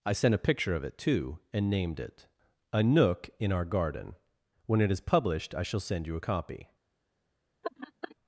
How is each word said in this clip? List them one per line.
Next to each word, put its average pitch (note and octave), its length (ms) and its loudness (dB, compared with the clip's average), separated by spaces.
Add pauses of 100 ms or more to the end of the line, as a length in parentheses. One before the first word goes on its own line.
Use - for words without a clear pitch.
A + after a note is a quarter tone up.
I G#2 80 2
sent A#2 200 4
a G2+ 60 2
picture - 340 0
of D2+ 100 -2
it, C2+ 140 -8
too, D#2+ 420 -2 (140)
and G2+ 160 0
named F2+ 300 -2
it, - 280 -12 (460)
A A2 80 2
Nook A2+ 480 4 (100)
in G2+ 120 0
Our F2+ 140 0
Garden." D#2 500 -4 (500)
When A2 160 4
it G2+ 100 4
is F#2 100 0
published G2+ 520 0
I F2 100 -4
shall - 160 -2
send E2+ 280 -4
you D#2+ 80 -4
a E2 60 -4
copy. - 500 -6 (1600)